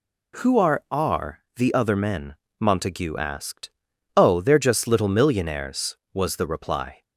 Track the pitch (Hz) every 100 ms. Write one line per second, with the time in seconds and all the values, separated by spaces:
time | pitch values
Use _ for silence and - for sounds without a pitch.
0 | _ _ _ - 247 247 175 143 _ 139
1 | 151 80 73 - _ - 123 131 110 98
2 | 104 92 71 71 _ _ 110 92 98 85
3 | 85 76 73 71 - - - _ _ _
4 | _ - 147 87 101 147 131 110 - 113
5 | 104 101 151 104 82 73 69 - - -
6 | _ 95 90 - 80 78 - 76 65 -
7 | _